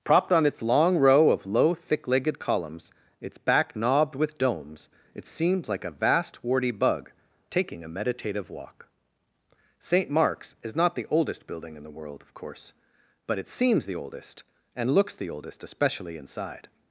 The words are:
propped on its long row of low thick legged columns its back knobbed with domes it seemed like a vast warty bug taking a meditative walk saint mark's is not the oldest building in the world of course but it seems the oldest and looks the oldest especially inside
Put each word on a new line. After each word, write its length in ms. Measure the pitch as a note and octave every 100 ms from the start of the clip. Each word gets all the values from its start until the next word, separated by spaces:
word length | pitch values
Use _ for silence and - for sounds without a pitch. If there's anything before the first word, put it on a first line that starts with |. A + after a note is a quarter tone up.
propped 280 | - E3 -
on 140 | E3+
its 180 | D3+ -
long 340 | A2+ C3 E3+ F3+
row 320 | C3+ C#3 D#3
of 160 | G2
low 300 | F#2+ A2 D3+
thick 320 | F3 - D#3 -
legged 320 | C3 C#3 C#3
columns 520 | - G#2+ D#2+ E2 - _ _ _
its 180 | G2+ -
back 380 | - C3 D3+
knobbed 400 | G#2+ A#2 C#3 D3+
with 220 | C3+ D3+ -
domes 520 | C3 F2 D2 D#2 - _ _
it 140 | - -
seemed 400 | - E3+ F#3+ C3
like 160 | F#2+
a 80 | F2+
vast 520 | D2+ A2+ D3+ E3+ -
warty 280 | A#2+ C3 B2+
bug 400 | G#2 B2+ D#2+ C#2 _ _ _ _
taking 320 | F3+ F#3 F2
a 60 | E2
meditative 600 | E2+ A2+ B2 G#2+ G2+ F#2
walk 380 | D#2 C#2 _ - _ _ _ _ _ _ _ _ _
saint 320 | - F3+ A2+
mark's 460 | D3+ B2+ E2 - -
is 120 | A2+
not 200 | A2 E3+
the 100 | - -
oldest 340 | D#3 B2 E2+
building 300 | - E2+ D#2+
in 80 | D2+
the 80 | D2+
world 300 | D2+ D2+ C#2+
of 120 | -
course 400 | - D2+ - - _ _ _ _ _ -
but 100 | G2+
it 100 | F#2
seems 380 | - B3+ G3
the 100 | G2
oldest 480 | E2+ C#2+ C2 - - - _ _
and 200 | B2 A#2+
looks 200 | D#3 G3
the 140 | - F2+
oldest 340 | D2+ D#2 -
especially 540 | - - C#3+ - F2+ D#2+
inside 520 | C#2 - F#2+ - - _ _